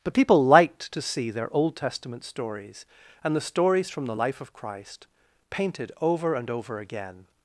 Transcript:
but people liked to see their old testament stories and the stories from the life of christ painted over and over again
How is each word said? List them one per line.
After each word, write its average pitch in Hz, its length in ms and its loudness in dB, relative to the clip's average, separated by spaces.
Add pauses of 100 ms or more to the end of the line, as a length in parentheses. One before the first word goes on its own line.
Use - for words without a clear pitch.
but 175 100 -4
people 202 320 6
liked 151 480 6
to 156 100 -8
see 117 300 -6
their 113 220 -6
old 160 220 0
testament 123 480 -8
stories 107 640 -10 (380)
and 156 120 0
the 151 60 0
stories 185 480 2
from 143 160 -8
the 113 100 -4
life 117 280 -2
of 135 120 -14
christ - 540 -14 (440)
painted 185 500 -4
over 165 340 0
and 123 160 -6
over 117 300 -6
again 95 460 -12 (180)